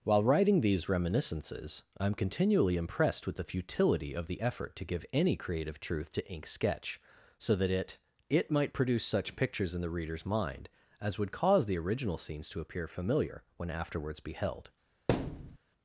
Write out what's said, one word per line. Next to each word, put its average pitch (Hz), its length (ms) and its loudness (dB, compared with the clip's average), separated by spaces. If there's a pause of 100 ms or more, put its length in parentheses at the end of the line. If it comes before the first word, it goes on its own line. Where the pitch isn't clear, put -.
While 104 200 4
writing 175 380 6
these 101 280 4
reminiscences, 87 920 0 (160)
I 98 80 0
am 101 80 2
continually 117 600 4
impressed 87 520 0
with 87 100 -4
the 90 80 -4
futility 92 680 0
of 85 140 -4
the 87 120 -4
effort - 360 -4
to 95 100 -8
give - 260 -4
any 156 240 2
creative 80 420 -4
truth 78 360 -4
to - 120 -2
ink - 200 -10
sketch, - 560 -2 (360)
so - 180 2
that 92 140 2
it 92 280 -2 (320)
it 160 200 2
might 147 220 2
produce 123 320 2
such - 320 -2
pictures 98 380 -2
in 87 80 -2
the 85 80 -2
reader's 80 340 -4
mind 92 460 -4 (320)
as 104 160 -4
would 104 140 -2
cause 180 340 4
the 98 100 0
original 95 400 -2
scenes - 320 -8
to - 140 -6
appear 82 260 -6
familiar 92 540 -2 (160)
when 85 120 -4
afterwards 78 500 -4
beheld. 76 500 -6 (1160)